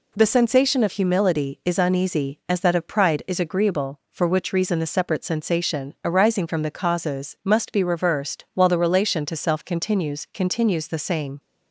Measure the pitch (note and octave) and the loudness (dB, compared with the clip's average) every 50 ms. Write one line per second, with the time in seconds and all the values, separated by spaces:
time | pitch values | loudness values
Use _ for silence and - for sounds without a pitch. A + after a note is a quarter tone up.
0 | _ _ _ G3 A3 - - A#3+ A#3+ A3+ - B3+ C#4 C4 - C4 A3+ G3 - - | _ _ _ 2 2 4 4 2 2 6 4 4 4 4 2 0 0 0 0 0
1 | F#3+ F3+ F3+ F#3 G#3 F#3+ E3 D3+ C#3+ C#3 C#3 _ _ F3+ E3+ F#3+ F3+ F3+ F#3 F3+ | 0 2 2 2 4 4 2 2 0 -2 -6 _ _ -2 0 2 2 2 2 2
2 | F#3 F#3 - D#3+ C#3 C#3 C#3+ _ _ - F3+ F3 - F3+ F3 E3+ - - - A3 | 0 0 0 -2 -2 -2 -6 _ _ -4 -4 2 2 2 2 2 -4 -2 0 2
3 | G3 E3+ D#3 D3 - - F3+ F3 F3+ D#3 - F#3 G#3+ G#3 F3 D#3+ C#3 C3+ D3 _ | 2 2 2 -2 -2 -4 -2 -2 -2 -2 0 0 0 2 0 0 -4 -4 -8 _
4 | _ _ _ - F3+ E3+ F3 F#3 - - - F#3 F#3 - F3+ D#3+ D#3+ D#3+ - F#3+ | _ _ _ -2 0 2 2 0 0 0 0 0 0 0 0 -2 -2 -2 -2 -2
5 | F3 - D#3+ - - - E3 D#3 - - E3+ E3+ F3 - - C#3+ C3+ C#3 - _ | 0 0 -2 -4 -2 -4 -4 -4 -2 -2 -2 -2 -2 -4 -4 -4 -6 -8 -12 _
6 | - E3+ E3+ F#3 G3+ A3+ A3+ G#3 E3+ - - D#3 D3+ D3+ - - - F3 E3+ E3+ | -6 0 2 2 2 2 2 0 -2 -2 -2 -2 -2 -4 -4 -2 -2 -2 -2 0
7 | - D#3 C#3 C3+ C#3 - - _ _ F#3+ G#3 A#3 - - - G#3 F#3 F3 F3 D#3+ | -2 -4 -4 -4 -8 -10 -14 _ _ 0 0 0 0 -2 -2 0 0 0 0 0
8 | F3+ F3 D#3+ C#3+ C#3 - - - - _ _ F#3 F#3 F3+ F3 E3+ F3 E3+ F3+ F#3+ | 0 0 0 0 -4 -8 -12 -12 -16 _ _ 2 2 4 4 2 2 2 2 2
9 | G#3 - - - D3 - E3+ - - E3+ D#3 D3+ - - F3 E3+ - - G#3+ G3 | 2 0 -2 -4 -4 -4 -6 -4 -2 -2 -2 -2 -2 -4 -4 -4 -2 -2 0 0
10 | E3 D3 C#3+ D3 - _ _ - F#3 F#3 - - A#3 A3 F#3 D#3+ D#3 - - D3+ | 0 -2 -4 -8 -10 _ _ -2 -2 -2 0 0 2 2 2 0 -2 -4 -6 -6
11 | - - F3 D#3 D3 C#3 C3+ D3 _ _ _ _ _ _ | -4 -4 -4 -2 -2 -6 -8 -12 _ _ _ _ _ _